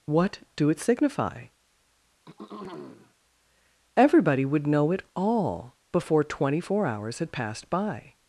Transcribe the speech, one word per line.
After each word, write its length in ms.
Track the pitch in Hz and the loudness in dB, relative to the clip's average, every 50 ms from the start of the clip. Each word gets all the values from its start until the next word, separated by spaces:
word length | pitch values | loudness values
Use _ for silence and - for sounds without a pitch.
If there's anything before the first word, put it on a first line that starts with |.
| _ | _
What 340 | - 147 160 175 202 - - - _ _ | 0 2 2 2 0 -2 -8 -20 _ _
do 140 | - 151 147 | 0 2 2
it 100 | 165 - | 2 0
signify? 640 | - - 240 254 302 277 - - 113 92 - 117 117 - _ _ _ _ _ _ _ _ _ _ _ _ _ _ _ - - _ - - 202 214 196 190 175 151 143 131 120 110 - _ _ _ _ _ _ _ _ _ _ _ _ _ _ _ _ _ _ | 0 0 2 2 2 0 0 -2 -4 -4 -4 -10 -18 -20 _ _ _ _ _ _ _ _ _ _ _ _ _ _ _ -20 -18 _ -18 -16 -14 -14 -14 -14 -14 -14 -14 -16 -18 -20 -20 _ _ _ _ _ _ _ _ _ _ _ _ _ _ _ _ _ _
Everybody 500 | - 247 294 - 320 196 156 139 127 135 | 4 6 8 6 6 6 6 2 2 0
would 220 | 135 147 156 143 | 0 0 0 2
know 240 | 147 151 147 147 151 | 2 2 4 2 2
it 100 | 180 190 - _ _ | 0 -4 -6 _ _
all 580 | 175 185 214 240 226 196 120 87 82 - 123 _ _ _ _ | -2 0 0 0 0 0 -2 -4 -6 -10 -16 _ _ _ _
before 300 | - 175 - - 160 151 | -2 -2 0 2 2 2
twenty 380 | 147 147 - - 151 139 143 170 | 2 0 -2 -2 -2 0 0 -2
four 260 | 175 - 190 208 202 | -2 -2 -2 -2 -2
hours 320 | 143 110 104 104 110 113 | -2 -4 -4 -8 -8 -6
had 140 | - 165 156 | -8 -8 -8
passed 360 | - 135 120 107 110 - - | -6 -8 -6 -6 -8 -12 -8
by. 460 | _ - 180 208 214 147 104 - - _ _ _ | _ -4 -4 -2 -4 -8 -10 -14 -20 _ _ _